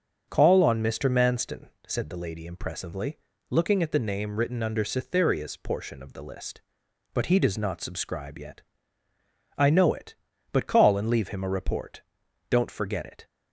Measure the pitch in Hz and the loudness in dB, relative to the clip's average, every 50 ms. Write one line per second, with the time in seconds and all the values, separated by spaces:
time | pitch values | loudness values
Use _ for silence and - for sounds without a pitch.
0 | _ _ _ _ _ _ - - 143 170 185 190 175 127 113 113 110 110 - - | _ _ _ _ _ _ 2 4 6 6 8 6 6 4 2 2 0 -2 -2 0
1 | - 131 127 127 123 123 123 120 - - - - - - _ _ _ - - 120 | 0 2 4 4 4 2 2 -2 -6 -8 -8 -12 -12 -20 _ _ _ -6 -6 -6
2 | 113 76 92 87 87 85 80 82 80 85 87 - - 87 82 - - 85 85 95 | -6 -6 -6 -6 -6 -6 -6 -8 -8 -10 -6 -6 -6 -6 -4 -6 -10 -8 -6 -6
3 | 104 139 156 _ _ _ _ _ _ _ 123 156 170 - 208 196 170 151 - 147 | -6 -6 -6 _ _ _ _ _ _ _ 0 0 2 2 0 0 0 0 0 0
4 | 117 104 98 98 104 107 104 107 117 - 123 120 113 110 110 110 104 - - 127 | 0 0 -2 -2 -4 -4 -2 -2 -2 -2 -2 -4 -4 -2 0 -2 -2 -2 -2 -6
5 | - _ - 185 180 139 92 76 76 73 - _ _ - 90 73 - - - 67 | -6 _ -2 0 2 2 0 -2 -4 -8 -12 _ _ -4 -4 -4 -6 -10 -12 -12
6 | 67 69 65 71 73 76 55 - - - - - _ _ _ _ _ _ _ _ | -14 -14 -12 -12 -12 -12 -12 -12 -12 -14 -16 -16 _ _ _ _ _ _ _ _
7 | _ _ _ 123 117 - 180 190 151 110 92 107 107 98 85 - - - 90 - | _ _ _ -4 0 2 2 4 4 2 0 -2 -4 -4 -4 -6 -10 -10 -8 -8
8 | - - - 76 71 71 73 76 71 73 - - _ _ _ _ _ _ _ _ | -6 -6 -6 -8 -8 -10 -12 -12 -14 -14 -16 -18 _ _ _ _ _ _ _ _
9 | _ _ _ _ _ _ _ _ _ _ _ - 143 143 151 180 185 139 76 - | _ _ _ _ _ _ _ _ _ _ _ 2 2 4 6 6 4 4 2 -2
10 | - - - _ _ _ _ _ _ _ - 131 - - - 156 185 110 101 101 | -8 -18 -20 _ _ _ _ _ _ _ -2 -2 0 4 4 6 6 6 6 2
11 | 107 113 120 117 101 - - 92 95 95 95 95 - - - 76 - - - - | 0 0 0 0 0 -2 -4 -6 -4 -2 -2 0 0 0 0 0 -4 -8 -16 -20
12 | _ _ _ _ _ _ _ _ _ _ 127 120 120 - - - 104 98 104 87 | _ _ _ _ _ _ _ _ _ _ 0 0 0 0 -4 -6 -4 -4 -2 -6
13 | - - - - - _ _ _ _ _ | -6 -8 -14 -20 -20 _ _ _ _ _